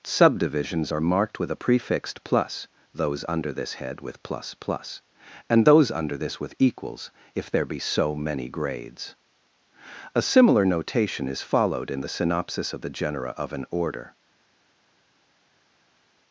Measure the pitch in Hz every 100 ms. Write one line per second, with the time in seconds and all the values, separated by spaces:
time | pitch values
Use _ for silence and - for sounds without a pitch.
0 | - - 165 107 82 73 69 82 76 78
1 | 82 92 107 - 85 - - 123 - 85
2 | - - - 117 - - - _ _ 76
3 | 78 71 - 82 76 67 62 - 65 67
4 | 67 - - 64 - - - 82 - -
5 | _ _ - - _ 117 113 156 139 73
6 | 76 71 73 - 76 - 131 - 60 57
7 | - _ - - - - 69 71 - -
8 | 78 73 76 71 64 82 73 64 58 60
9 | - - _ _ _ _ _ _ - -
10 | - 120 - 254 240 117 95 87 - 127
11 | 107 - 67 67 - 131 104 67 65 69
12 | 71 - 85 87 - - 78 67 73 67
13 | 80 71 62 58 71 73 65 87 82 58
14 | - _ _ _ _ _ _ _ _ _
15 | _ _ _ _ _ _ _ _ _ _
16 | _ _ _